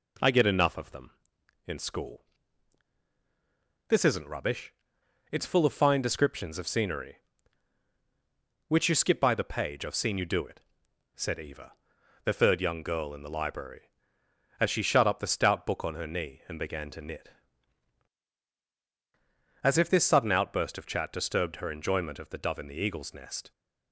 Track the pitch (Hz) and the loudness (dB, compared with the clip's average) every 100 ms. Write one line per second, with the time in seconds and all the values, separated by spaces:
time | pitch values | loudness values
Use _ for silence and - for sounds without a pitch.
0 | _ - 135 123 107 95 85 - 76 67 | _ 0 4 6 6 6 4 2 -12 -16
1 | 64 _ _ _ _ _ - 78 - - | -18 _ _ _ _ _ -10 -8 -6 -6
2 | 65 - _ _ _ _ _ _ _ _ | -8 -12 _ _ _ _ _ _ _ _
3 | _ _ _ _ _ _ _ _ _ 220 | _ _ _ _ _ _ _ _ _ 4
4 | 165 92 73 73 90 123 - _ _ _ | 4 2 -8 -4 -4 -4 -10 _ _ _
5 | _ _ _ 151 - 180 151 - 143 139 | _ _ _ -8 0 2 2 4 4 4
6 | 123 - 143 - 85 80 90 113 101 73 | 0 2 0 0 -8 -8 -2 -2 0 -2
7 | 67 - _ _ _ _ _ _ _ _ | -8 -16 _ _ _ _ _ _ _ _
8 | _ _ _ _ _ _ _ 160 - 156 | _ _ _ _ _ _ _ 2 4 2
9 | - 170 131 110 - - 82 73 78 - | 2 4 2 2 -2 -4 -4 -6 -6 -2
10 | 117 98 87 90 73 - _ _ _ _ | -2 -2 0 -2 -2 -14 _ _ _ _
11 | _ - - 80 76 67 67 _ _ _ | _ -8 -6 -6 -8 -14 -18 _ _ _
12 | _ _ - 101 110 90 87 82 80 82 | _ _ -4 4 4 4 0 -2 -4 -4
13 | 73 71 73 78 76 73 67 64 _ _ | -4 -8 -8 -4 -4 -6 -12 -16 _ _
14 | _ _ _ _ _ _ 110 - 101 131 | _ _ _ _ _ _ -2 -2 2 4
15 | 107 - 101 - 107 98 - 98 85 78 | 4 2 -4 2 2 2 -2 -4 -4 -6
16 | 82 85 76 67 - 82 80 78 76 80 | -6 -6 -6 -12 -12 -8 -6 -6 -8 -10
17 | 76 78 - _ _ _ _ _ _ _ | -10 -12 -14 _ _ _ _ _ _ _
18 | _ _ _ _ _ _ _ _ _ _ | _ _ _ _ _ _ _ _ _ _
19 | _ _ _ _ _ _ 135 160 170 180 | _ _ _ _ _ _ 2 2 4 2
20 | - 147 113 95 98 92 80 - - 90 | 6 4 4 2 2 0 -2 -6 -6 -6
21 | 78 90 - 101 87 - 85 76 101 95 | -4 -6 -2 0 0 -4 -8 -4 0 0
22 | 80 73 78 78 87 76 71 71 104 87 | -2 -8 -10 -6 -4 -4 -8 -4 -4 -4
23 | 69 71 65 - - _ _ _ _ | -10 -14 -12 -14 -14 _ _ _ _